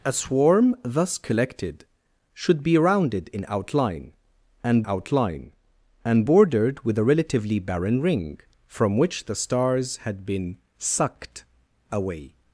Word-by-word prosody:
A 135 - -1
swarm 165 - +4
thus 165 +9 -1
collected - - -4 0.5
should 165 -6 0
be 165 +1 +4
rounded 160 - +2
in 100 -3 -7
outline 100 - -3 0.5
and 120 -2 +2
outline 100 - -3 0.5
and 115 +1 +2
bordered 140 - +4
with 115 -1 -1
a 110 - +3
relatively 130 -7 +1
barren 95 +7 -2
ring 100 - -2 0.3
from 105 -1 -1
which 170 +5 +1
the 110 - -7
stars 130 +2 -1
had 95 -3 -9
been 95 -2 -5 0.2
"sucked" - - -3 0.4
away. 95 -9 -6
120 Hz, 125 wpm, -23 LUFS, 100-145 Hz, 0.5 s, swarm